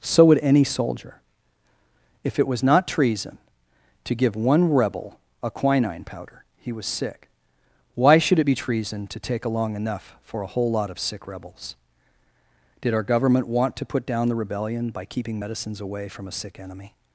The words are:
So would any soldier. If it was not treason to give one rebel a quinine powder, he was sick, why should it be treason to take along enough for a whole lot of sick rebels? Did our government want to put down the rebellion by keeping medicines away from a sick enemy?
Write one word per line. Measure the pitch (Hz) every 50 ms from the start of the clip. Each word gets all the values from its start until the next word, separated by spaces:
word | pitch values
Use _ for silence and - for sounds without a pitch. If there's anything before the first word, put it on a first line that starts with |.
So | - - - - 165
would | 165 156 131
any | 147 139 139 147 139
soldier. | - - - 120 120 120 - - - - _ _ _ _ _ _ _ _ _ _ _ _ _ _ _ _ _ _ _ _ _ _
If | 135 - -
it | 139
was | 135 127 113 131
not | 131 143 180 185
treason | - - - 139 120 110 98 - - - - _ _ _ _ _ _ _ _ _ _ _ _ _
to | - 127
give | 113 127 117 101
one | 110 110 127 143 165 180 165
rebel | 151 131 113 101 90 92 - 101 - _ _ _ _ _ -
a | 117
quinine | _ - - 139 139 135 117 98 82 85 98
powder, | - - 85 - - - - _ _ _
he | _ _ 123
was | 117 110 104
sick, | - - - 135 110 - - _ _ _ _ _ _ _ _ _ _ _ _ _ _ _
why | 117 127 139 156
should | 165 - - 190 160
it | 147
be | 143 131
treason | - - - 117 113 107 - 110 104 101 98
to | - 110
take | - - 127 113 -
along | 117 113 113 113 110 107
enough | 104 107 113 104 95 - - - _ _
for | - - 110
a | 98
whole | 90 - 127 120 117
lot | 113 110 104 95
of | 90 -
sick | - - 107 101 -
rebels? | - 98 90 90 90 - _ - - - _ _ _ _ _ _ _ _ _ _ _ _ _ _ _ _ _ _ _ _ _
Did | - 123 110
our | 110
government | 104 101 120 117 131 131 127 127 123 -
want | 117 120 123 127 -
to | - 135
put | _ - 131 120
down | - 120 117 120 120
the | 117
rebellion | 113 110 95 101 101 107 110 117 117 120 117
by | 110 98 95
keeping | _ - 120 117 120 110
medicines | 107 104 104 110 - - 107 107 101
away | 104 95 101 101 101 95
from | - - 101
a | 95
sick | 90 - - 101 - -
enemy? | 95 92 95 95 101 101 _ _ _ _